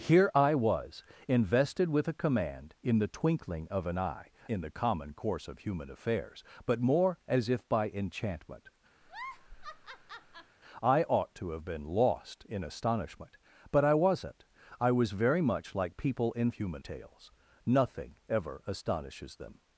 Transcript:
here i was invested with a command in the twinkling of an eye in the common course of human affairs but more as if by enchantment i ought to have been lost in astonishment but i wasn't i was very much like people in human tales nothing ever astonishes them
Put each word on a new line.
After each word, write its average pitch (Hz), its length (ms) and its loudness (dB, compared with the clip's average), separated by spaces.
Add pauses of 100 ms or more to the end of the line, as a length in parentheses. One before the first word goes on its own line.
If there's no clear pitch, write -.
here 185 260 8
i 143 220 6
was 101 480 0 (240)
invested 127 600 4
with 147 180 2
a 160 140 -6
command 78 600 -2
in 113 160 2
the 104 100 4
twinkling 92 640 -2
of 95 160 -2
an 87 140 -2
eye 85 320 -4 (180)
in 101 120 -2
the 80 80 -8
common 80 440 -2
course 98 320 -4
of - 140 -12
human 85 320 -6
affairs - 500 -4 (240)
but 117 140 0
more 170 480 2
as 123 200 0
if 123 200 -2
by 107 200 0
enchantment 92 800 -6 (2250)
i 131 200 2
ought 110 320 0
to 90 160 -8
have 80 120 -6
been 80 220 -8
lost 98 640 -2
in 98 160 -6
astonishment 98 720 -6 (340)
but 143 140 4
i 147 80 4
wasn't 160 540 0 (340)
i 123 120 4
was 120 200 2
very 123 300 2
much 98 320 -2
like 92 240 -2
people 120 340 -2
in 120 220 0
human 85 280 -6
tales - 540 -14 (340)
nothing 117 500 0 (140)
ever 78 380 -2
astonishes 76 680 -6
them - 260 -16 (180)